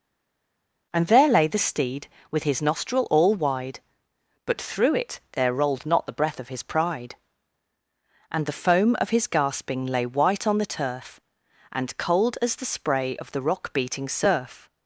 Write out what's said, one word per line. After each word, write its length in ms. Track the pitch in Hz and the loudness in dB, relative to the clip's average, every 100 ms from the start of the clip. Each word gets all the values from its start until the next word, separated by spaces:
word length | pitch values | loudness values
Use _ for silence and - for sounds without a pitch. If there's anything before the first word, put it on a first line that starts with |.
| _ _ _ _ _ _ _ _ _ | _ _ _ _ _ _ _ _ _
And 140 | 170 165 | -2 6
there 220 | 233 302 | 6 8
lay 180 | 196 156 | 4 2
the 120 | 208 | 0
steed 480 | - - 127 135 - - _ | -2 -2 -4 -4 -12 -20 _
with 120 | 156 | -2
his 180 | 151 131 | 0 0
nostril 460 | 151 - - 254 - | 0 -2 -2 -2 2
all 240 | 156 175 | 4 4
wide, 460 | 208 147 131 131 - _ _ _ _ _ _ | 2 -2 -2 -8 -12 _ _ _ _ _ _
But 140 | - - | -6 -4
through 360 | - - 254 | -4 0 0
it 240 | 294 - - _ | 0 -4 -12 _
there 200 | - 127 | -2 0
rolled 320 | 127 147 135 | 2 0 -2
not 220 | 156 165 - | 0 0 0
the 100 | 120 | -4
breath 220 | 156 - | -4 -4
of 100 | 123 | -10
his 140 | 131 | -10
pride: 520 | - 160 170 143 120 - _ _ _ _ _ _ _ _ _ _ _ | -4 -2 -2 -4 -10 -18 _ _ _ _ _ _ _ _ _ _ _
And 160 | 160 147 | -6 -4
the 120 | - | -2
foam 360 | - 175 220 | 4 4 4
of 160 | 240 - | 2 0
his 160 | 233 - | 0 2
gasping 580 | 160 139 - - 131 | 0 0 -2 -6 -4
lay 220 | 131 127 123 | -2 -2 -2
white 400 | 135 160 196 220 | 2 2 2 0
on 100 | 208 | 0
the 80 | |
turf, 560 | 208 - 135 127 - - _ _ _ _ _ | -2 -4 -4 -6 -14 -20 _ _ _ _ _
And 240 | 131 127 - | -6 -6 -6
cold 400 | - 175 233 - | 0 2 2 0
as 140 | 240 | -4
the 100 | - | -4
spray 520 | 254 - - 135 131 | -8 -4 0 0 0
of 180 | - - | -6 -6
the 80 | 139 | -4
rock 320 | 135 185 - | -2 -2 -2
beating 340 | 143 127 - 135 | -4 -2 -6 -6
surf. 600 | - 202 156 127 - - _ | 0 2 2 -2 -18 -20 _